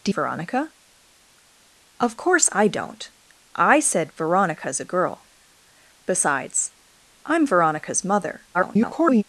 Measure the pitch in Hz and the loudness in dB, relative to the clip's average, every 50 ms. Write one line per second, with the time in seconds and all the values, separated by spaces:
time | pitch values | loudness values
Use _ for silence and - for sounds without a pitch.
0 | _ 202 190 170 143 123 127 135 165 - - 254 302 320 _ _ _ _ _ _ | _ -4 -2 -2 -4 -4 -4 -8 -8 -4 -4 -4 -4 -6 _ _ _ _ _ _
1 | _ _ _ _ _ _ _ _ _ _ _ _ _ _ _ _ _ _ _ _ | _ _ _ _ _ _ _ _ _ _ _ _ _ _ _ _ _ _ _ _
2 | 240 233 226 - - 349 370 320 - - - 190 214 202 - - 87 - - - | -4 -4 -4 -4 0 2 2 4 2 2 2 2 2 2 0 -2 -8 -8 -12 -18
3 | - - _ _ _ _ _ _ _ _ _ - 170 196 254 311 294 - - 185 | -18 -20 _ _ _ _ _ _ _ _ _ 0 4 4 4 4 2 0 -2 -2
4 | 160 147 _ - 165 160 175 190 202 170 156 - - - 135 - 131 - - 185 | -4 -4 _ -6 -2 0 2 2 2 0 -2 -6 -8 -8 -8 -8 -8 -4 -2 -2
5 | 170 - - - _ _ _ _ _ _ _ _ _ _ _ _ _ _ _ _ | -2 -2 -4 -10 _ _ _ _ _ _ _ _ _ _ _ _ _ _ _ _
6 | _ - 185 - - 151 143 131 131 - - - - - _ _ _ _ _ _ | _ -4 -2 0 0 0 0 -2 -4 -6 -6 -6 -6 -6 _ _ _ _ _ _
7 | _ _ _ _ _ - 311 339 302 - 196 175 170 156 151 151 - - - - | _ _ _ _ _ -2 0 0 2 4 4 4 4 2 0 -2 -6 -6 -6 -4
8 | - 180 202 208 - - - - - _ _ 180 190 - - 202 233 - - - | 0 0 0 0 0 -4 -12 -12 -20 _ _ -2 -2 2 2 0 0 0 0 0
9 | 320 339 262 214 202 | 2 4 4 4 4